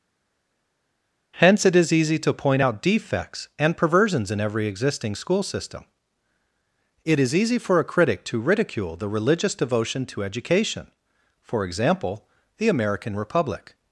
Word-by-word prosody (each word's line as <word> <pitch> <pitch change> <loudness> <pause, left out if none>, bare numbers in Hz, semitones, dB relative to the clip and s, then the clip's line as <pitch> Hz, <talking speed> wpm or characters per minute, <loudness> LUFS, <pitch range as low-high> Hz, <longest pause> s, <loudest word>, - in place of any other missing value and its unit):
Hence 190 +4 +7
it 190 -2 +5
is 175 -3 +5
easy 160 -1 +3
to - - +1
point 135 -1 +1
out 120 -6 0
defects 205 +2 -2
and 155 +2 +1
perversions 170 - +2
in 105 - -3
every 105 +1 -2
existing 115 +1 -3
school 185 - -1
system. 190 - -8 1.2
It 160 -2 +2
is 135 +3 +2
easy 230 +6 +2
for 185 -6 +2
a 155 - +1
critic 175 -2 +1
to 115 - -4
ridicule 120 - -1
the 105 +1 -6
religious 155 - 0
devotion 130 - -2
to 105 - -8
education 170 - -2 0.5
for 100 - -4
example 105 - -2 0.3
the 225 +1 +1
American 105 - -1
republic. 170 +12 -4
150 Hz, 140 wpm, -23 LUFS, 110-180 Hz, 1.2 s, Hence